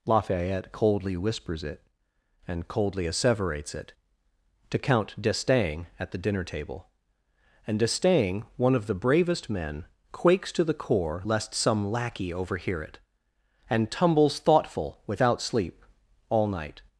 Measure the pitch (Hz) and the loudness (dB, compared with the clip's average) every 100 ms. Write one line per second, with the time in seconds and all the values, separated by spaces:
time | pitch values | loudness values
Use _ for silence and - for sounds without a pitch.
0 | - 110 - 92 90 95 - - 110 104 | 4 2 4 -2 0 -2 -6 2 2 4
1 | 95 90 101 113 - 80 76 76 _ _ | 0 -2 -2 -4 -6 -6 -6 -10 _ _
2 | _ _ _ _ - 87 85 - 101 92 | _ _ _ _ -8 -8 -4 -2 -2 0
3 | 85 - 127 110 92 76 - 69 - _ | -2 0 2 2 -2 -4 -8 -12 -12 _
4 | _ _ _ _ _ _ _ 113 - 120 | _ _ _ _ _ _ _ -4 2 2
5 | 101 - 107 98 - 131 87 76 85 - | 2 -2 -2 0 2 2 2 -4 -10 -10
6 | 90 95 104 101 87 78 69 64 - _ | -8 -4 -2 -2 -4 -8 -8 -12 -14 _
7 | _ _ _ _ _ _ - 107 113 - | _ _ _ _ _ _ -4 0 0 2
8 | 185 175 98 98 - - 127 131 107 92 | 4 4 2 -2 -8 0 2 2 0 -2
9 | 123 156 175 170 - 101 78 76 - _ | 2 2 2 -2 -4 -4 -4 -6 -12 _
10 | _ - 170 190 - - 165 151 - 110 | _ 2 4 4 0 -2 -2 -2 0 0
11 | 80 85 101 110 - - 131 107 101 120 | 0 -4 -2 -2 -2 -2 0 2 0 -4
12 | 120 - 90 87 92 92 - 85 76 - | -6 -6 -6 -4 -4 -4 -4 -6 -8 -14
13 | _ _ _ _ _ _ _ 113 110 - | _ _ _ _ _ _ _ 0 0 2
14 | 175 151 147 - - 156 - - 73 - | 2 6 4 4 4 4 2 -6 -6 -8
15 | - 101 123 - - 120 85 - - _ | -8 0 2 2 0 -2 -2 -8 -20 _
16 | _ _ _ 110 104 92 76 - - | _ _ _ 0 0 -2 -6 -14 -20